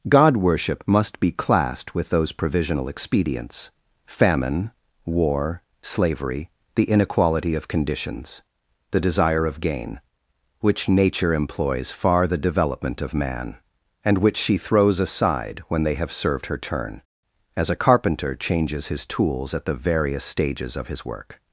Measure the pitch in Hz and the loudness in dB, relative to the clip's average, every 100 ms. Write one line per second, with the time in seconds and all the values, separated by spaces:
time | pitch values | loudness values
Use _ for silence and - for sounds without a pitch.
0 | 104 139 156 120 90 80 - 76 - 101 | 6 6 6 6 2 2 -2 -4 2 2
1 | 104 - 90 - - 101 65 62 - - | 2 0 -2 0 2 2 2 -4 -8 -6
2 | 85 85 78 - 80 87 78 73 65 - | 0 0 0 -2 -2 0 0 -2 -4 -8
3 | - 110 78 62 60 - - _ _ _ | -2 0 0 -4 -8 -12 -14 _ _ _
4 | _ - 101 76 65 76 110 _ _ _ | _ 2 4 4 0 -2 -4 _ _ _
5 | - 85 80 71 73 82 _ _ - - | -4 0 0 0 -2 -6 _ _ -8 -2
6 | 87 69 67 65 82 _ _ - 104 107 | 0 0 -4 -6 -8 _ _ 0 4 4
7 | 98 - 85 80 85 78 - 82 73 73 | 4 2 2 2 0 -2 -2 -2 -2 -4
8 | - - - - _ _ _ _ _ 95 | -6 -10 -12 -16 _ _ _ _ _ 0
9 | 90 82 82 80 80 73 80 69 57 57 | 0 2 2 2 0 -2 -4 -4 -8 -12
10 | _ _ _ _ _ _ 107 101 - 95 | _ _ _ _ _ _ 0 0 2 4
11 | 95 - 87 78 73 - 71 64 62 - | 4 2 0 2 -2 -2 -2 -2 -6 -2
12 | 95 90 90 85 85 82 78 - 67 60 | 2 2 2 0 0 0 0 -2 -6 -4
13 | 67 76 67 62 60 - _ _ _ _ | -4 -2 -2 -4 -8 -12 _ _ _ _
14 | 104 98 104 196 - 95 - 107 101 90 | 0 4 4 2 0 0 2 4 4 4
15 | 92 - 95 69 53 - - 82 78 69 | 0 0 0 0 -6 -12 -4 0 0 -2
16 | 82 - 80 69 - 71 - 71 55 52 | -4 -2 -2 -2 -4 -8 -4 -6 -6 -12
17 | _ _ _ _ _ - 85 85 - 123 | _ _ _ _ _ -4 -2 0 4 4
18 | 95 78 69 65 - 85 78 73 - 76 | 4 -2 -4 -6 -2 0 0 -2 -6 -8
19 | - - 90 65 67 80 - 67 78 82 | -6 -2 0 -2 -4 -6 -4 -4 0 0
20 | 73 69 - - 73 64 64 67 64 71 | 0 -2 -4 -2 -2 -2 -6 -8 -8 -8
21 | 62 52 - - _ | -8 -12 -14 -20 _